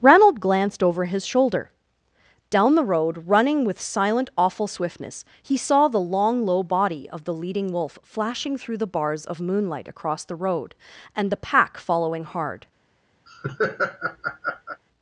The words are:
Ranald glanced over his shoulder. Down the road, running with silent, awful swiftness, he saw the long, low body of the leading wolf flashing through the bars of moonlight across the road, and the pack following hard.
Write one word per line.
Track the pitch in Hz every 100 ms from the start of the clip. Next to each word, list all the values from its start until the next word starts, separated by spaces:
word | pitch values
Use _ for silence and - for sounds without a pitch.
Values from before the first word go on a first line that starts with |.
Ranald | 254 349 415 254
glanced | 190 190 202 -
over | 180 170
his | 180 190
shoulder. | - 254 262 180 - _ _ _ _ _ _ _ _
Down | 202 226
the | 320
road, | 240 165 160 165 165
running | 202 262 302
with | 233 180
silent, | - 214 202 233 262
awful | - 185 - 208
swiftness, | - 185 - - - - _
he | -
saw | 269 - 285 294
the | 220
long, | 175 185 214 247
low | 208 180
body | 175 185 202 156 -
of | 165
the | 156
leading | 165 175 196 196
wolf | 175 156 -
flashing | _ 220 214 247 285 277
through | - 220
the | 202
bars | 170 151 156
of | - 165
moonlight | 175 196 196 147 -
across | - 160 156
the | -
road, | 165 190 170 113 - - - -
and | - 202
the | 196
pack | - 269 - -
following | - 170 165 165
hard. | 165 175 151 98 - _ _ _ _ _ _ - - - 440 - - - - - - - - - - - _ _